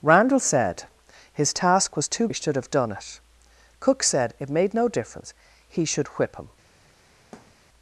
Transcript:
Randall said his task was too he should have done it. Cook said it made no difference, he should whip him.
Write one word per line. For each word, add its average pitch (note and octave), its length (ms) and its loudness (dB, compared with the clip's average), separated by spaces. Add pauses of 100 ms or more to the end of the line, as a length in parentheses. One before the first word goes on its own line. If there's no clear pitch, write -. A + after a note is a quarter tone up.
Randall A3 360 6
said A2 460 0 (460)
his D3 220 -2
task F#3 420 2
was D3 120 -2
too - 200 -2
he - 80 -6
should D3 200 -4
have B2+ 140 -4
done B2 220 0
it. - 300 -14 (580)
Cook C4+ 240 0
said B2 360 0
it C3+ 100 -8
made F3+ 260 0
no A#3 140 0
difference, - 440 -8 (340)
he - 180 -2
should D3 220 -4 (120)
whip C3 160 -2
him. - 160 -16 (1300)